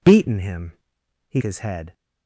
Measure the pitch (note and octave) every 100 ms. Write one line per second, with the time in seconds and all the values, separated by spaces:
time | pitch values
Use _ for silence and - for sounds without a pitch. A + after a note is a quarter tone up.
0 | F3+ G#3+ - G#2 G2 E2+ F2 _ _ _
1 | _ _ _ C3+ G#2+ F#2 A2 F2 E2 _
2 | _ _